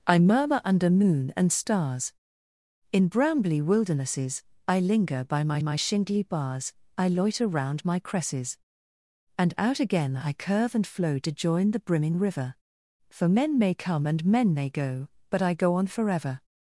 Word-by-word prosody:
I 175 0 +7
murmur 255 - +5
under 185 -2 +3
moon 175 -8 +4
and 180 -2 +3
stars 150 - -1 0.8
In 190 -2 +4
brambly 230 - +1
wildernesses; 145 -8 0 0.2
I 185 0 +3
linger 180 -9 +1
by 150 +2 -1
my 150 -1 -1
my 150 0 -2
shingly 205 +5 0
bars; 135 -8 -5 0.2
I 185 0 +1
loiter 205 +6 +1
round 150 -4 -3
my 175 0 0
cresses. 145 -9 -4 0.8
And 180 -3 +2
out 250 +8 +1
again 175 - 0
I 145 +2 -4
curve 210 +10 -1
and 215 -6 0
flow 165 -9 -2
To 160 +5 -4
join 170 +6 +1
the 235 0 -1
brimming 165 -2 0
river; 145 -10 -2 0.6
For 175 - 0
men 265 - +3
may 190 -5 +3
come 155 -6 -2
and 160 +2 -1
men 210 -3 +4
may 140 -2 -3
go, 135 -1 -5 0.2
But 195 -2 0
I 180 -1 +2
go 175 +1 +2
on 185 +2 +1
forever. 180 - -3
175 Hz, 165 wpm, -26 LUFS, 150-200 Hz, 0.8 s, I